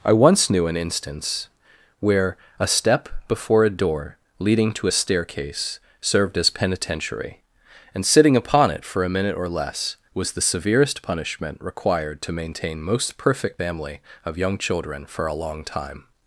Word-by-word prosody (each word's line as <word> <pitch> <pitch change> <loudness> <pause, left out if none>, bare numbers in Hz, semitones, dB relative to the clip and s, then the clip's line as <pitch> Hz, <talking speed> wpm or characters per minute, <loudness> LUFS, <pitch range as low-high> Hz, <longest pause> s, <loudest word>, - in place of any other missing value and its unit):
I 105 - +5
once 155 - +7
knew 90 -4 +3
an 85 0 -2
instance 75 -3 -4 0.5
where 95 -3 +2 0.2
a - - +1
step - - +3 0.2
before 110 0 +3
a 110 - +5
door 80 -6 -3 0.2
leading 110 +3 +3
to 105 - -3
a 90 - +2
staircase 85 -8 -1 0.2
served 100 -2 +1
as 85 - +6
penitentiary, 90 -5 -4 0.5
and 95 0 -5
sitting 155 +1 +8
upon 145 +3 +4
it - - -9
for 95 - -2
a 90 - -2
minute 95 +2 -1
or 90 - -4
less 85 - -4 0.2
was - - -2
the - - -8
severest 135 +7 +3
punishment - - -6
required 75 -4 -3
to - - -6
maintain 80 -1 -7
most 115 - -1
perfect - - -1
family 80 -5 -6 0.2
of 85 0 -7
young 95 +2 -1
children 75 -7 -4
for - - -5
a - - -3
long 80 -1 -7
time. - - -9
90 Hz, 160 wpm, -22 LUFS, 80-105 Hz, 0.5 s, sitting